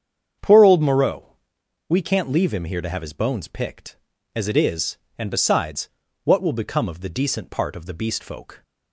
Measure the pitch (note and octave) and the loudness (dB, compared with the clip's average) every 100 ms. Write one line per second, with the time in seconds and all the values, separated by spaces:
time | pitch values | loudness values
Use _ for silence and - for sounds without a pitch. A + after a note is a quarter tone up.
0 | _ _ _ _ - G#3+ G3+ F3+ D3+ C3+ | _ _ _ _ 6 8 10 6 4 2
1 | B2+ C#2+ - _ _ _ _ _ _ F3+ | 0 -2 -14 _ _ _ _ _ _ -2
2 | - F#3+ C#3+ C#3+ F#3 G2+ E2 F2+ E2 F2 | 0 -2 0 0 0 -2 -4 -4 -4 -6
3 | D#2+ D2 A#2 A#2+ - - G2 - - _ | -8 -4 -4 -2 -8 -8 -8 -8 -20 _
4 | _ _ _ A#2 G2+ A#2 C#3+ E2 - - | _ _ _ -6 0 0 0 -2 -8 -10
5 | _ - G#2+ A#2 - F3 D#2+ D2+ - _ | _ -10 -6 -4 0 0 -2 -10 -14 _
6 | _ _ - F#3+ F3+ A#2 G#2+ D#3 G#2 E2 | _ _ 0 2 2 -4 -4 -4 -4 -6
7 | F2+ F2 C#3 - G2 - E2 E2+ E2+ E2 | -8 -4 -4 -6 -8 -6 -6 -6 -10 -6
8 | A2 - - A#1+ B1 - _ _ _ | -6 -6 -10 -14 -14 -20 _ _ _